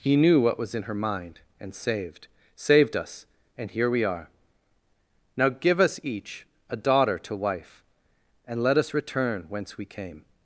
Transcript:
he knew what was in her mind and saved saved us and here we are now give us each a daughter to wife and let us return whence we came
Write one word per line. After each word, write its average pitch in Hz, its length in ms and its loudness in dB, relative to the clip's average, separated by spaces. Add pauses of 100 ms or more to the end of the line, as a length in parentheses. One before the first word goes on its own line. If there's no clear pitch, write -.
he 139 140 4
knew 151 260 6
what 117 160 2
was 110 160 -6
in 113 100 -6
her 107 120 -8
mind 98 460 -6 (180)
and 98 160 -12
saved 98 520 -6 (280)
saved 147 420 4
us - 300 -10 (280)
and 107 140 -10
here 117 180 -2
we 120 160 0
are 87 280 -4 (1040)
now 131 120 2
give 170 300 0
us 190 220 2
each - 460 -8 (240)
a - 40 -4
daughter 117 440 2
to - 160 -10
wife 98 480 -6 (640)
and 117 160 -4
let 135 160 4
us 147 160 -4
return 123 520 -4
whence 101 300 -10
we 104 80 -10
came 87 400 -14 (200)